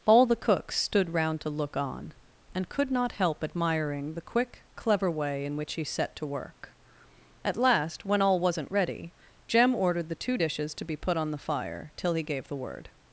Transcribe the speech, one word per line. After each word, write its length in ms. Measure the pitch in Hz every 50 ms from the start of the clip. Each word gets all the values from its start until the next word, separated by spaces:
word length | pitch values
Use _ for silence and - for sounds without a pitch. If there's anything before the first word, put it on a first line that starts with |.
| _
All 200 | - 220 240 254
the 100 | 233 233
cooks 440 | - - - 196 - - - - -
stood 340 | - - - 202 185 170 165
round 280 | 170 160 160 156 156
to 80 | - 156
look 280 | 147 147 151 147 -
on, 360 | 143 143 131 127 123 - 160 - - - - - _ _ - -
and 140 | 185 185 -
could 220 | - - 285 262
not 220 | 262 247 247 240 -
help 300 | - 196 170 151 - 160
admiring 680 | 156 - 175 170 165 160 156 156 147 143 143 143 151 160
the 80 | 165
quick, 420 | - - - 233 254 247 - - - _ -
clever 360 | - - 226 208 185 196 180
way 340 | 160 156 147 143 143 139 139
in 100 | 143 147
which 180 | 151 151 - -
he 100 | - 156
set 320 | - - - 151 - -
to 80 | - 156
work. 480 | 143 143 131 - - - _ - - - _ - - - - - - - - - - - - -
At 120 | - 175
last, 480 | - 247 262 233 165 147 165 - - -
when 160 | 190 202 202
all 180 | 196 196 190 175
wasn't 320 | 175 180 170 170 139 -
ready, 400 | 185 202 185 143 117 - - 170 - _ - - - - -
Jem 280 | - - 226 240 254 254
ordered 340 | - 190 180 170 170 165 160
the 60 | 165
two 220 | - - - 254
dishes 400 | 226 170 151 - - 151 151 -
to 100 | - 165
be 120 | 160 156
put 200 | - - 185 175
on 140 | 165 156 156
the 80 | 151 139
fire 540 | - - 151 131 101 87 85 87 - 147 _
till 180 | - - 180 165
he 80 | 165
gave 260 | 156 151 147 135 135 -
the 80 | 147
word. 340 | 139 127 92 - - - - - _ _ _